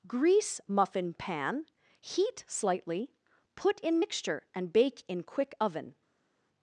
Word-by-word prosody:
Grease 370 - +4
muffin 190 -3 +1
pan, 180 - -3 0.3
heat 405 +8 -1
slightly, 185 - -2 0.4
put 405 +2 +2
in 330 +1 +3
mixture 410 +5 -1
and 180 -2 -5
bake 240 +4 +4
in 180 -2 -5
quick 275 - -3
oven. 195 -8 -2
230 Hz, 120 wpm, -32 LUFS, -, 0.4 s, Grease